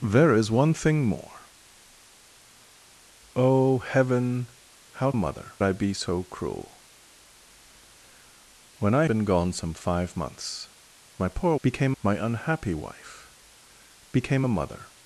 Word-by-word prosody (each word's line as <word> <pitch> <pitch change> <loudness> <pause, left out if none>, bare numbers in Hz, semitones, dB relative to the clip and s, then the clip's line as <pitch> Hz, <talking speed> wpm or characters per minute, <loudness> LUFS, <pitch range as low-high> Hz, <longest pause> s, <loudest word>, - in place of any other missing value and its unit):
"There 125 +9 +6
is 110 0 +3
one 135 +8 +4
thing 155 -2 +2
more 100 -5 -6 1.8
oh, 130 +1 +5
Heaven! 125 -2 +1 0.4
how 130 +1 0
mother 105 -6 -4
I 95 -1 +3
be 100 +1 -2
so 90 -2 -3
cruel? 90 - -10 1.9
when 105 +2 +1
I 150 +5 +5
been 110 -7 +1
gone 90 -3 +2
some 85 -2 -5
five 90 +2 -3
months, 80 -7 -7 0.5
my 95 - -1
poor 170 - 0
became, 135 +1 +1
my 100 0 0
unhappy 115 - -2
wife, 75 - -13 0.8
became 135 +1 +1
a 130 - +1
mother." 105 -6 -4
115 Hz, 115 wpm, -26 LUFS, 95-130 Hz, 1.9 s, There